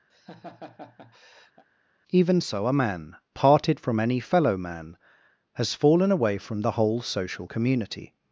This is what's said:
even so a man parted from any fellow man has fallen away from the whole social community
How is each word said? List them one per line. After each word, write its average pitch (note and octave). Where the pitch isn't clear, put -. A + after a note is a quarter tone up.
even F3+
so G#2
a C3+
man F#2
parted D3
from A#2
any A#2+
fellow C3+
man E2+
has -
fallen F3
away A2
from G#2
the A2+
whole A2+
social F#2
community A#2+